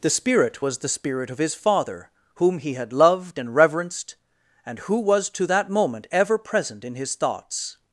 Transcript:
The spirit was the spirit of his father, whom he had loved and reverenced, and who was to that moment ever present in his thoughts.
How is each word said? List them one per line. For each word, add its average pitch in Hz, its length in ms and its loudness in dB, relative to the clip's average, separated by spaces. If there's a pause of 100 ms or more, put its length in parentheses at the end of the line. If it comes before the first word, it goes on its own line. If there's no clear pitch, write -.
The 160 80 0
spirit 175 540 0
was 135 180 -2
the - 80 -8
spirit 131 420 -4
of 127 100 -12
his 156 160 -2
father, 127 540 -2 (260)
whom 175 240 2
he 135 160 -6
had 120 180 -8
loved 175 440 4
and 120 160 -8
reverenced, 160 640 2 (500)
and 117 160 -10
who 220 200 0
was 202 300 2
to 185 160 -4
that 190 220 0
moment 160 420 -2
ever 202 280 2
present 127 460 -4
in 123 100 -8
his 131 200 -6
thoughts. - 640 -4 (140)